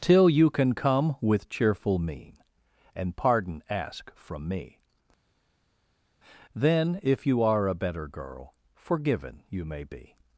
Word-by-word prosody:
"Till 180 0 +8
you 160 +1 +6
can 135 -3 +2
come 140 +3 +1
with 110 -3 +1
cheerful 105 -4 0
mien, 80 -7 -8 0.6
And 90 -1 -6
pardon 105 - 0
ask - - -7
from 75 +2 -12
me; 95 0 -8 1.7
Then, 165 +5 +2
if 135 +3 +1
you 130 -4 +2
are 110 -3 +3
a 95 - -1
better 85 -3 -5
girl, 65 -2 -14 0.2
Forgiven 150 -4 -3
you 90 -3 -7
may 75 -2 -9
be." - - -18
110 Hz, 135 wpm, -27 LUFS, 85-145 Hz, 1.7 s, Till